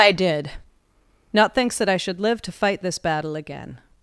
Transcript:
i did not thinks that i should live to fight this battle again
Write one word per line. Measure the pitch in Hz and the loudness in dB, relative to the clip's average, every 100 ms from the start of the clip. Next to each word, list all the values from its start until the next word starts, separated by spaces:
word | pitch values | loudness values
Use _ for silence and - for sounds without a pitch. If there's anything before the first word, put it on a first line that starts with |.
i | 208 | 4
did | 185 185 151 143 - - _ _ _ _ _ _ | 4 0 0 -4 -14 -20 _ _ _ _ _ _
not | 214 214 | 4 4
thinks | - 247 - | 4 0 0
that | 202 | 0
i | 185 | 0
should | - 180 | -2 -2
live | 208 233 | 0 0
to | - | -6
fight | - 208 196 | -2 -2 0
this | 185 - | -4 -4
battle | 170 156 156 | -2 -2 -4
again | 151 151 139 - 123 _ _ | -8 -10 -14 -14 -18 _ _